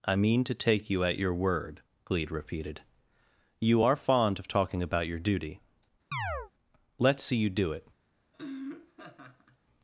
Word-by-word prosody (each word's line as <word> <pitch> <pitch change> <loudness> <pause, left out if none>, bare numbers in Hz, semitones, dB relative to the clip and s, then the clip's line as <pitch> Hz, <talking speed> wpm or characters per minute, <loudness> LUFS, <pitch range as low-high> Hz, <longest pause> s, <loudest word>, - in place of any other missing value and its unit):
"I 95 - +1
mean 110 +5 +4
to 125 - -1
take 110 -2 +2
you 95 -2 +1
at 90 +1 +1
your 95 -3 0
word," 90 -3 -2 0.2
Gleed 80 -5 -2
repeated. 75 0 -7 0.8
"You 115 0 +5
are 135 +5 +5
fond 115 -8 +3
of 95 - -15
talking 95 -2 0
about 85 -1 -1
your 85 -1 -6
duty. 85 -4 -2 1.4
Let's 135 +2 +4
see 125 - +1
you 110 -2 +2
do 95 -5 -1
it." - - -12
95 Hz, 140 wpm, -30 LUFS, 85-110 Hz, 1.4 s, You